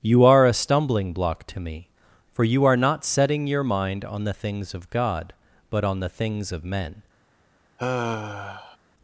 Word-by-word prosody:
You 120 +3 +6
are 130 +1 +9
a 125 - +5
stumbling 120 - +1
block 85 -2 -4
to - - -11
me, 85 -1 -11 0.4
for 120 - -1
you 130 +5 +3
are 130 -1 +6
not 135 +5 +1
setting 145 +1 +2
your 140 0 -1
mind 95 -4 -2
on 105 0 -8
the 105 -1 -3
things 100 -1 -8
of 90 -1 -13
God, 110 -8 -3 0.4
but 105 -1 -2
on 95 -1 -1
the 90 -1 -5
things 105 0 -5
of 90 -2 -9
men." 95 +1 -7
105 Hz, 165 wpm, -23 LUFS, 95-130 Hz, 0.4 s, are